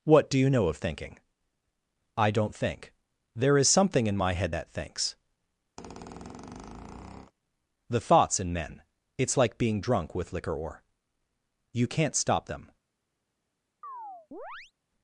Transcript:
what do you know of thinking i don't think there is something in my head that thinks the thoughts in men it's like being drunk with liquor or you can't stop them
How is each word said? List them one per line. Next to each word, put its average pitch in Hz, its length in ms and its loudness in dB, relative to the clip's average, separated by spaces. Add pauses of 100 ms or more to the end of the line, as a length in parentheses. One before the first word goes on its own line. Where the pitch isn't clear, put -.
what 151 280 6
do 135 80 4
you 131 100 6
know 120 180 4
of 78 100 0
thinking 76 420 -8 (960)
i 107 140 4
don't 104 240 0
think - 360 -6 (440)
there 135 200 4
is 139 140 4
something 180 380 4
in 101 100 0
my 92 160 2
head 85 200 0
that 82 200 -6
thinks - 460 -6 (2750)
the 117 100 0
thoughts 143 400 4
in 90 140 -4
men 78 300 -8 (340)
it's 131 180 -2
like 123 220 2
being 110 240 0
drunk 95 340 -2
with 87 160 -4
liquor 85 240 -6
or 76 280 -10 (920)
you 117 160 0
can't 151 260 -2
stop 98 300 0
them - 260 -14 (2250)